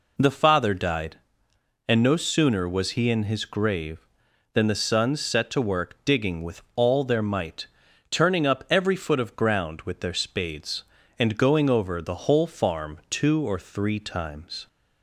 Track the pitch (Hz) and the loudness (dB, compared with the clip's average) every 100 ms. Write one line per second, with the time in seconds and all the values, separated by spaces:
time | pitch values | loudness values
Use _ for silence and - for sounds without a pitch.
0 | _ - 135 135 156 151 110 92 90 80 | _ 2 2 4 4 4 2 0 -2 -2
1 | 80 - _ _ _ _ _ _ - 113 | -6 -12 _ _ _ _ _ _ 0 2
2 | 123 165 - - 147 101 90 92 92 - | 4 2 0 2 2 2 -2 -2 -2 -2
3 | 120 113 104 107 - 104 107 92 78 80 | 0 0 -2 -4 -4 -2 0 -2 -6 -12
4 | _ _ _ _ _ 117 107 104 - 113 | _ _ _ _ _ 0 2 0 0 2
5 | 120 147 - 117 - 147 107 90 87 - | 2 -2 -2 -2 -2 -2 -2 -2 -4 -6
6 | - 139 104 85 82 - _ - 120 135 | 0 0 0 -4 -8 -12 _ 0 2 2
7 | 131 113 104 98 80 - - _ _ _ | 0 0 0 -2 -6 -12 -18 _ _ _
8 | _ - 170 185 143 131 - 180 190 185 | _ 2 2 4 2 0 2 2 2 -2
9 | - 139 113 - 113 101 80 80 - 90 | 0 0 -2 0 2 2 -2 -8 -8 -6
10 | 92 87 - - 85 76 - - - _ | -4 -4 -4 -4 -6 -8 -8 -10 -10 _
11 | _ _ 117 107 131 156 143 120 95 87 | _ _ 0 2 4 4 4 2 0 -6
12 | 80 87 - 151 165 - 101 80 76 76 | -6 -4 2 2 2 -2 -2 -2 -8 -12
13 | _ - 147 156 127 92 - - 104 107 | _ -2 0 0 -2 -4 -6 -4 -2 -2
14 | - 90 80 76 82 - - _ _ _ | -6 -8 -8 -10 -14 -16 -16 _ _ _